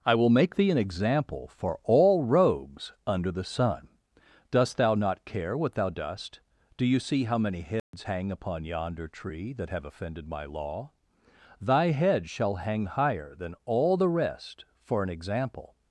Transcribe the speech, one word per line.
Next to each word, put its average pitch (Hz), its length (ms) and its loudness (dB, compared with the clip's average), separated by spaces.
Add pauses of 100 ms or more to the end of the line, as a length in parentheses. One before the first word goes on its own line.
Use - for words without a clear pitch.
I 117 120 4
will 117 140 6
make 127 260 6
thee 202 160 4
an 160 60 2
example 98 680 -2
for - 360 -6
all 170 400 6
rogues 107 720 0 (120)
under 95 260 0
the 92 120 -4
sun. 110 460 -2 (600)
Dost 123 280 2
thou 110 180 4
not 101 300 -2
care 95 300 -4
what 151 200 -4
thou 98 140 0
dost? 85 500 -8 (360)
Do 127 100 0
you 127 140 4
see 135 260 -2
how 117 120 0
many 101 240 -2
heads 98 420 -8
hang 95 280 -4
upon 85 340 -6
yonder 82 420 -6
tree 90 460 -10
that 104 160 -8
have 85 160 -6
offended 80 420 -10
my 76 180 -8
law? 76 460 -8 (680)
Thy 147 300 4
head 143 360 2
shall 101 280 -2
hang 107 320 -2
higher 92 480 -2
than 85 180 -8 (120)
all 143 320 2
the 180 120 4
rest - 560 -2 (160)
for 107 220 0
an 92 60 0
example!" 98 680 -6 (160)